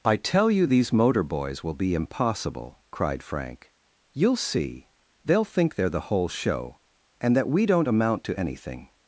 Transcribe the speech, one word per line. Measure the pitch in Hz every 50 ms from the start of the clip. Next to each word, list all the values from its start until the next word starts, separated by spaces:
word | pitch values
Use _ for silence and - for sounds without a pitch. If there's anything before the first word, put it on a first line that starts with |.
| _
"I | 110 110
tell | 104 - - - 185 214 226
you | 214 190 180
these | 135 127 127 123 -
motor | - 110 113 127 135 110 85
boys | 73 78 71 69 67 67 - -
will | 80 78
be | - 95 92 90
impossible!" | 80 80 - - - 127 117 104 - - 82 65 62 58 65 - _ _ _
cried | - - 95 76 69 64
Frank. | - - 78 73 67 62 62 - - _ _ _ _ _ _ _ _ _ _
"You'll | 135 175 240 262
see! | - - - - 90 73 67 62 64 - _ _ _ _ _ _ _ _
They'll | - 170 214 220
think | - - 190 170 160 -
they're | - 95 90
the | 80 85 - -
whole | 110 95 87
show, | 82 - - - 104 78 62 62 64 - _ _ _ _ _ _ _ _ _
and | - 120 120
that | 135 123
we | 123 139 190 226
don't | 214 190 170 156
amount | 127 110 110 113 113 113 - -
to | - 90
anything. | 98 90 76 67 - - 73 64 64 - - _ _ _